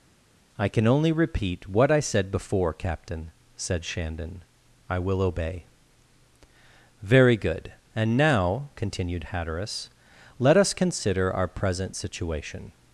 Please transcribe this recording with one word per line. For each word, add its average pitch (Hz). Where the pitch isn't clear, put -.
"I 101
can 110
only 151
repeat 110
what 117
I 151
said 98
before, 92
captain," 80
said 85
Shandon 82
"I 90
will 95
obey." 87
"Very 120
good. 85
And 110
now," 131
continued 87
Hatteras, 85
"let 139
us 196
consider 95
our 92
present 92
situation. 92